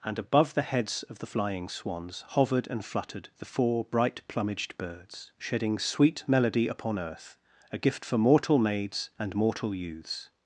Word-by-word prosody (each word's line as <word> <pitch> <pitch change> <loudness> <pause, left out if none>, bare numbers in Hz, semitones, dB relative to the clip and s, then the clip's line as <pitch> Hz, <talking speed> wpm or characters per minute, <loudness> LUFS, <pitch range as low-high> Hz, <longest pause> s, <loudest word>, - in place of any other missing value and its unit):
And 110 0 -4
above 150 +5 +4
the 145 - +3
heads 120 -7 -1
of - - -14
the - - -8
flying 95 -3 -3
Swans 85 +2 -7
hovered 130 -2 +2
and 115 -5 -5
fluttered - - -6
the - - -11
four 120 -3 +1
bright 120 +1 +1
plumaged 105 -4 -3
birds 85 -1 -10
shedding 110 -2 -1
sweet 145 +7 +3
melody 120 -3 +4
upon 110 -2 -4
earth, 80 -3 -9 0.3
a - - -4
gift - - 0
for - - -1
mortal 145 +6 +6
maids 105 -4 0
and 105 -2 -4
mortal 110 0 0
youths. 80 -3 -7
110 Hz, 165 wpm, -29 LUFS, 100-125 Hz, 0.3 s, mortal